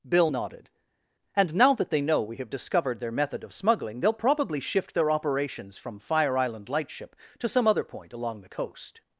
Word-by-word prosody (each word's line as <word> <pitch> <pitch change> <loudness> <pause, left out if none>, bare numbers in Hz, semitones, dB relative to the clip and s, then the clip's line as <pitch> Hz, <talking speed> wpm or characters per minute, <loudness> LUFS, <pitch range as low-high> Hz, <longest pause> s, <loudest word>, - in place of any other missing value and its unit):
Bill 175 -2 +4
nodded. 135 -5 -6 0.7
"And 195 -5 +3
now 255 +9 +7
that - - -2
they 150 -3 +1
know 155 +2 +2
we 110 +2 -7
have 130 -4 -8
discovered 135 - 0
their 120 -2 -5
method 145 +3 -2
of - - -8
smuggling, 190 - +2
they'll 215 +3 +4
probably 255 - +1
shift 195 +7 -1
their 155 -2 +2
operations 140 -9 -2
from 115 -4 -10
Fire 150 +1 +1
Island 115 -5 -2
Lightship 150 +3 -4 0.2
to 235 - -1
some 245 -1 +5
other 215 - +4
point - - -15
along 120 -3 -6
the 95 - -22
coast." - - -7
145 Hz, 195 wpm, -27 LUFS, 120-185 Hz, 0.7 s, now